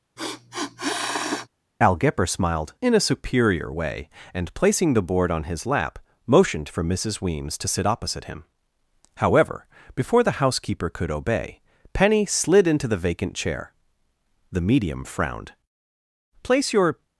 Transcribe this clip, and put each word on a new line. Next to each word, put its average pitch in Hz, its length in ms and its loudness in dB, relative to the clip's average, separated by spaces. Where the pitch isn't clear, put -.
Al 95 140 6
Gepper 98 320 0
smiled 82 520 -2
in 247 140 2
a 214 60 4
superior 110 760 0
way, 71 380 -6
and 90 180 -4
placing 190 400 2
the 110 80 4
board 90 300 0
on 80 140 -2
his 82 200 -8
lap, 113 340 -4
motioned 127 420 4
for - 140 -4
Missus 92 400 -2
Weems 73 340 -4
to 92 120 -6
sit 95 180 -2
opposite 101 380 -4
him. 78 200 -12
However, 110 500 2
before 233 280 2
the 208 200 0
housekeeper 104 480 -2
could 82 200 -6
obey, 76 520 -4
Penny 208 320 4
slid 180 400 4
into 151 200 2
the 107 120 0
vacant 87 360 -2
chair. - 380 -6
The 87 80 0
medium 85 440 0
frowned. 62 480 -6
"Place 262 320 0
your 175 260 2